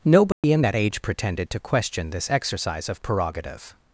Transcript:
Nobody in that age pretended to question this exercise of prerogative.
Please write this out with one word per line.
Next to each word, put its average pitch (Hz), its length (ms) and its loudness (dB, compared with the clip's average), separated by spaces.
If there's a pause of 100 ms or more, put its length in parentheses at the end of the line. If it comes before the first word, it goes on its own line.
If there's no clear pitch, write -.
Nobody 170 460 6
in 156 120 4
that 107 140 2
age 104 260 0
pretended 92 480 -2
to 107 100 -4
question 95 500 -2
this 87 200 -6
exercise 90 580 -4
of 101 140 -8
prerogative. 82 760 -4 (180)